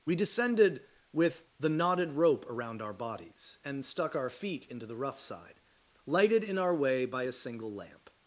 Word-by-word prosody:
We 170 - +1
descended 215 0 +5 0.3
with 165 0 +1
the 155 - +1
knotted 170 +1 +1
rope 165 +4 +3
around 115 -2 -7
our 105 -1 -7
bodies, 110 -7 -9
and 140 -1 -5
stuck 160 +2 0
our 130 -1 -2
feet 200 +4 -7
into 120 -2 -12
the 115 +1 -11
rough 135 +2 -5
side, - - -6 0.5
lighted 210 +9 +4
in 195 -3 -3
our 180 -1 +2
way 130 -4 +2
by 130 0 -4
a 125 0 -3
single 115 -3 -2
lamp. 100 0 -15
145 Hz, 180 wpm, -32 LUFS, 120-180 Hz, 0.5 s, descended